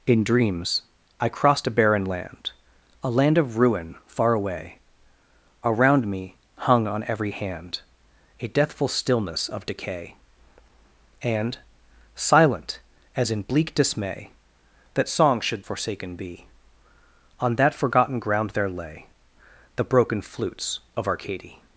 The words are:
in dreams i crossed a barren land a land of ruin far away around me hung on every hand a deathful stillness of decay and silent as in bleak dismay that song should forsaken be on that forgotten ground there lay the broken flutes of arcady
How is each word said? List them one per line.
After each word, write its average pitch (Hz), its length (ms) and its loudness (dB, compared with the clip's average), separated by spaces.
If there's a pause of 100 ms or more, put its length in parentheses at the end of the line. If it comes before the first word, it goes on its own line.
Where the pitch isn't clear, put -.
in 113 160 4
dreams 104 580 0 (380)
i 117 100 -2
crossed - 380 0
a 123 40 -2
barren 107 340 4
land 90 460 -8 (520)
a 135 80 -2
land 143 260 4
of 123 220 -2
ruin 92 360 2 (120)
far 117 260 2
away 92 460 -4 (840)
around 120 440 4
me 95 300 -6 (180)
hung 117 320 2
on 107 200 -4
every 107 220 -2
hand 90 520 -8 (580)
a 120 80 -6
deathful 143 400 0
stillness 107 600 -2
of - 200 -8
decay 92 480 -10 (1040)
and 113 380 -2 (560)
silent 147 640 4 (360)
as 123 140 -2
in 107 140 -2
bleak 151 320 0
dismay 104 560 -2 (640)
that - 140 0
song 139 300 4
should 104 240 -6
forsaken 95 560 -8
be 90 320 -12 (880)
on 120 160 0
that 135 200 4
forgotten 127 440 0
ground 104 320 0
there 101 200 -2
lay 82 360 -12 (680)
the 120 80 0
broken 117 380 2
flutes - 580 -8 (160)
of 107 100 -4
arcady - 540 -6 (180)